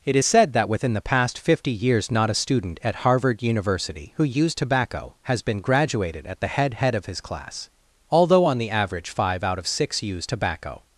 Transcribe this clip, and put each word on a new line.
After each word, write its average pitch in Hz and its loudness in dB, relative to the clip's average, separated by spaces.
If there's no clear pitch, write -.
It 135 0
is 135 4
said 214 4
that 107 2
within 113 0
the 104 0
past 123 0
fifty 151 2
years 117 2
not 110 2
a 98 -2
student 98 -2
at 107 -2
Harvard 123 2
University 95 -2
who 160 0
used 151 0
tobacco 131 -2
has 123 -2
been 101 -2
graduated 101 0
at 92 -10
the 113 -2
head 139 -2
head 127 0
of 101 -6
his 92 -10
class, - -12
although, 175 6
on 135 2
the 113 -4
average, 98 -2
five 92 0
out 92 -2
of 87 -10
six - -4
use 92 -6
tobacco. 87 -6